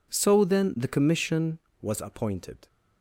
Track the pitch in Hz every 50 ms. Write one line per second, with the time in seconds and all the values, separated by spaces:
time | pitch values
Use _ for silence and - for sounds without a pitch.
0 | _ _ - - - 208 202 208 208 175 196 196 196 190 - 120 123 - - 151
1 | 143 151 165 - - - 165 160 165 160 160 - _ _ _ _ - 101 107 -
2 | - 101 _ - 117 107 98 90 - - - - - _ _ _ _ _ _ _